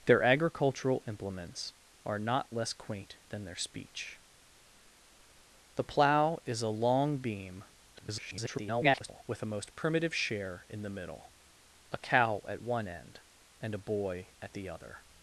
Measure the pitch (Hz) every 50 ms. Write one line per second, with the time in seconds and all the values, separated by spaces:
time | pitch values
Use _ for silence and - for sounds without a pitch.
0 | - - 123 110 110 120 131 147 165 165 - - 147 139 123 - - 131 131 -
1 | - 120 104 - 98 98 95 90 87 82 - - - - - - - - - -
2 | - 110 107 104 107 113 123 135 - - 113 117 113 - - - - - 107 98
3 | 95 - - - - - - 104 104 87 87 - - - - 104 - - - -
4 | - - - - - - - - - - - - - - - - - - - -
5 | - - - - - - - - - - - - - - - - 127 - - 151
6 | 143 143 147 151 151 160 170 - - - 117 110 113 110 110 110 117 120 127 135
7 | 143 151 147 135 131 120 104 98 95 92 90 95 - - - - - - - -
8 | - - 107 104 - - - - 113 - - - 107 101 113 117 - - - -
9 | - - - - - - 113 - - 110 107 104 - - - - - 160 160 165
10 | 165 165 - - - - 117 104 98 95 90 - - - 107 104 104 101 98 98
11 | 90 80 78 - - - - - - - - - - - - - - - - -
12 | - - - 127 117 113 107 95 - - 104 - - 117 120 117 107 90 85 82
13 | 62 - - - - - - - - - - - - 113 104 98 95 - 107 104
14 | 101 95 90 90 92 - - - - 98 - 101 95 92 82 - - 53 - -
15 | - - - -